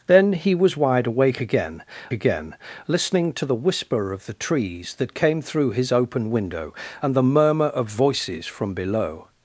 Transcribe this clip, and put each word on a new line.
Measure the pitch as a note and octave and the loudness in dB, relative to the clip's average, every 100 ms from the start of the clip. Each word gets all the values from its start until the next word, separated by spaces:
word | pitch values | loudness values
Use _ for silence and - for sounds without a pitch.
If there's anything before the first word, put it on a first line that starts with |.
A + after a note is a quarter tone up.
| - | 8
Then | F#3 G3 | 6 6
he | F3+ G3 | 2 0
was | F3 F#3 D3 | 4 2 2
wide | C#3 B2+ A#2+ | 2 2 2
awake | A#2 C3+ B2+ | 2 2 0
again | A#2+ A#2+ D#2+ D#2+ - - - | -2 -2 -2 -10 -16 -20 -8
again, | A2+ B2 D#2+ D#2+ - - - - | -2 0 0 -6 -14 -18 -14 -4
listening | F3 - F#3 E3+ | -2 0 0 0
to | C#3+ C#3+ | -2 -2
the | A#2 | 0
whisper | D#3+ F3 - A#2 G2 | 0 -2 -2 -2 -2
of | F#2+ - | -6 -10
the | |
trees | A2 - D#3+ G2 F2 F2 - | -10 -2 -2 -2 -6 -12 -6
that | B2 | -6
came | - D#3+ D#3+ | 0 0 0
through | C#3+ D#3 C3+ | -4 0 0
his | G#2 B2+ | 0 2
open | B2 B2 B2+ A2 | 2 2 -2 -2
window | A#2 F#2+ E2 D#2 - - - | -2 -2 -6 -10 -12 -16 -6
and | C#3+ | 0
the | C3+ | 2
murmur | B2+ D3 D3+ D#3 D3+ | 4 4 4 2 0
of | C#3 A2 | -2 -4
voices | G#2 C#3 - - E2 - | 2 2 2 -6 -8 -10
from | - G#2 | -6 -6
below. | F#2 F#2+ A2 F2 D#2+ - _ | -4 -2 -2 -2 -6 -18 _